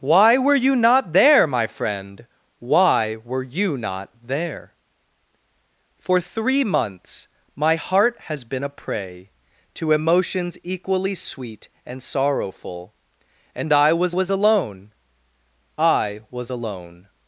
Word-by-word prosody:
Why 200 Hz, -, +6 dB
were 285 Hz, +2 st, +3 dB
you 270 Hz, 0 st, +3 dB
not 240 Hz, -6 st, +3 dB
there, 275 Hz, +9 st, +7 dB
my 125 Hz, -7 st, -1 dB
friend? 100 Hz, 0 st, -6 dB, 0.3 s
Why 120 Hz, -5 st, +2 dB
were 130 Hz, +2 st, -4 dB
you 155 Hz, +4 st, -2 dB
not 95 Hz, -4 st, -6 dB
there? 145 Hz, +6 st, -5 dB, 1.3 s
For 185 Hz, 0 st, +1 dB
three 260 Hz, +9 st, -1 dB
months 110 Hz, -, -3 dB, 0.3 s
my 155 Hz, +2 st, +2 dB
heart 200 Hz, +8 st, +1 dB
has 150 Hz, -4 st, -6 dB
been 130 Hz, +3 st, -6 dB
a 140 Hz, -, -3 dB
prey 95 Hz, -9 st, -8 dB, 0.5 s
to 160 Hz, -1 st, -2 dB
emotions 175 Hz, +3 st, +1 dB
equally 185 Hz, +2 st, -3 dB
sweet 125 Hz, -, -2 dB, 0.2 s
and 130 Hz, +1 st, -10 dB
sorrowful, 105 Hz, -9 st, -3 dB, 0.6 s
and 155 Hz, -, -5 dB
I 150 Hz, +1 st, +5 dB
was 175 Hz, +1 st, 0 dB
was 185 Hz, +2 st, 0 dB
alone 190 Hz, -, 0 dB, 0.9 s
I 105 Hz, 0 st, +1 dB
was 125 Hz, 0 st, -7 dB
alone. 100 Hz, -7 st, -8 dB
150 Hz, 120 wpm, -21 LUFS, 110-185 Hz, 1.3 s, there